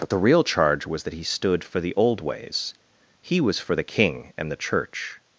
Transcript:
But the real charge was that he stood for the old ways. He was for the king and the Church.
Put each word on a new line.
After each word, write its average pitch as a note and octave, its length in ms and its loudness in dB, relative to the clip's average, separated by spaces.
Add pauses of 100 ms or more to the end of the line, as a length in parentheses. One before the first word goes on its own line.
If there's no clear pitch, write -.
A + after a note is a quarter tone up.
But D#2+ 80 -8
the G2 180 2
real D#3 160 6
charge D2 440 2
was D#2+ 160 -4
that D#2+ 100 -6
he D#2+ 80 -10
stood F2+ 420 0
for - 160 -6
the F2 140 -4
old A2+ 280 2
ways. - 520 -8 (480)
He F3+ 180 0
was A2 200 2
for - 160 -2
the D#2 100 -2
king D2 540 0
and D#2 120 -4
the D2 60 -4
Church. - 640 -6 (200)